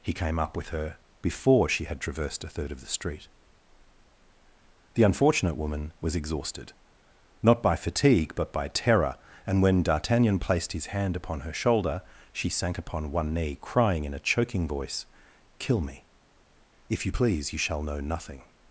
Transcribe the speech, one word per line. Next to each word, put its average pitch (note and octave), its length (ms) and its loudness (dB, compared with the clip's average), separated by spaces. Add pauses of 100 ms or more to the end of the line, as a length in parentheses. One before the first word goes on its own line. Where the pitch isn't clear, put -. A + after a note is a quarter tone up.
He F#2 120 -2
came D#2+ 260 -2
up D#2 180 -2
with - 120 -8
her D#2 280 -6 (240)
before A#2 480 4
she - 140 -2
had D2 180 -8
traversed D2 420 -6
a - 60 -12
third D2 240 -6
of C2+ 100 -10
the - 60 -18
street. - 400 -8 (1700)
The A#2 80 6
unfortunate G2 540 4
woman D2+ 440 -4
was D#2+ 140 -2
exhausted, D2+ 580 -6 (680)
not A#2 180 6
by F2+ 140 4
fatigue, F#2 600 2
but E2 180 -4
by D2 160 -4
terror, E2+ 480 2 (280)
and G2 180 4
when F#2+ 200 6
D'Artagnan G2+ 560 2
placed - 340 -2
his D#2+ 140 -6
hand G2 300 -2
upon D#2+ 240 -6
her D#2 120 -8
shoulder, F#2+ 500 2 (300)
she - 160 -4
sank F2+ 280 -2
upon D#2 340 -6
one D#2 220 0
knee, D#2+ 280 -2
crying F#2+ 440 2
in C#2+ 80 -6
a C#2+ 60 -8
choking G2 480 0
voice, C#2 380 -6 (540)
"Kill A2+ 220 0
me, C#2 240 -8 (840)
if - 160 -2
you F#2+ 60 0
please, E2+ 440 0
you D#2+ 60 -6
shall D2+ 240 -2
know D2 180 -4
nothing!" C#2+ 420 -6 (280)